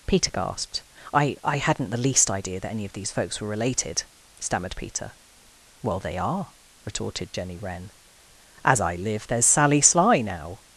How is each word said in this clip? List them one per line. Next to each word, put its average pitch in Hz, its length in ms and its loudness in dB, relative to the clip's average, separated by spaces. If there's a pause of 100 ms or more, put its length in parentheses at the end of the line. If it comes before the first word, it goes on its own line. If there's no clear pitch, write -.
Peter - 240 2
gasped. - 520 -6 (300)
"I 143 300 4
I 147 140 0
hadn't 143 340 0
the 120 60 -2
least 127 340 4
idea 95 280 -4
that 95 120 -6
any 107 160 -6
of 95 80 -10
these 95 180 -8
folks 95 300 -4
were 107 60 -6
related," 107 560 -2 (360)
stammered 92 360 -4
Peter. - 380 -10 (680)
"Well, 92 180 -2
they 87 180 -6
are," 135 300 -2 (380)
retorted - 460 -8
Jenny 90 260 -8
Wren. 90 340 -10 (720)
"As 131 180 6
I 87 140 2
live, 107 320 -4
there's 120 180 2
Sally 147 360 6
Sly 175 400 6
now!" 90 380 -8 (160)